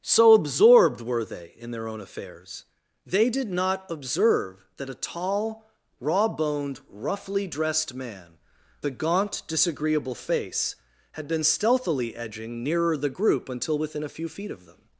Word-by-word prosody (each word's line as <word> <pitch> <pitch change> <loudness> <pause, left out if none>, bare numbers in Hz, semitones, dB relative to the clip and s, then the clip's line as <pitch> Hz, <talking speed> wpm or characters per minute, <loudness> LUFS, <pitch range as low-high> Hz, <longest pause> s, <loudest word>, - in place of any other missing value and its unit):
So 225 -1 +8
absorbed 415 - +6
were 120 0 -2
they 85 -5 -12
in 120 +1 -11
their 115 -1 -6
own 110 -1 -8
affairs 90 -2 -12 0.4
they 215 +6 +2
did 260 -2 -3
not 190 +1 -1
observe 140 - 0
that 135 - -8
a 135 - -8
tall, 210 - -4 0.3
raw 180 - +1
boned, 145 - -4
roughly 195 - -4
dressed 155 -3 -1
man, 100 -10 -11 0.5
a 145 - -1
gaunt, 175 +9 -1
disagreeable 155 -4 +1
face - - -2 0.4
had 155 -2 -9
been 160 -1 -2
stealthily 160 - +3
edging 115 +1 -9
nearer 165 +2 0
the 145 0 -2
group 185 0 0
until 130 +5 -2
within 150 0 -5
a 150 - -5
few 165 +2 -7
feet 200 +5 -9
of 90 - -12
them. 85 0 -26
155 Hz, 150 wpm, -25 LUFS, 120-190 Hz, 0.5 s, So